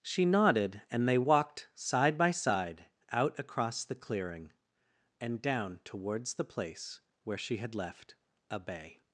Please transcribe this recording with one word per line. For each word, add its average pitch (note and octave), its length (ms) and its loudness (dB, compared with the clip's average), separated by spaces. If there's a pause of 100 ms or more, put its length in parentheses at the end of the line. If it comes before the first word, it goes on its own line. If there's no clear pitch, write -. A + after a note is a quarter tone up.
She - 240 0
nodded, C3+ 640 4
and A#2+ 180 2
they B2+ 100 4
walked D3 580 4
side C#3+ 420 2
by F3 140 4
side F#2+ 540 -2 (260)
out B2+ 260 0
across A#2+ 460 -4
the - 120 -8
clearing F2 560 -6 (680)
and A#2 220 -6
down A2 420 -2
towards G#2 500 -6
the E3+ 100 -6
place - 580 -8 (220)
where G#2 140 -6
she A2+ 220 -6
had A2+ 160 -8
left F#2 400 -8 (360)
a G#2+ 80 -6
bay. F2 420 -12 (140)